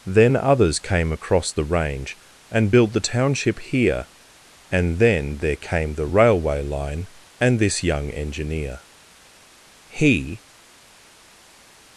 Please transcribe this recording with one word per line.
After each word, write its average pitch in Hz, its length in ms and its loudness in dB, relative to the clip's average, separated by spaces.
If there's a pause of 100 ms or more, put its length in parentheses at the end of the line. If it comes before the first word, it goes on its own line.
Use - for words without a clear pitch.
'Then 110 320 4
others 120 440 2
came 82 320 0
across 85 400 0
the 78 140 -2
range 73 520 -4 (320)
and 110 220 2
built 113 240 4
the 113 80 0
township 127 580 -2
here, 85 480 -2 (640)
And 87 280 0
then 76 400 0
there 73 180 -2
came 78 380 -4
the 76 120 -4
railway 80 560 2
line 71 480 -8 (320)
and 123 180 2
this 101 240 0
young 73 280 -2
engineer. 73 680 -8 (1040)
He 87 560 0 (1500)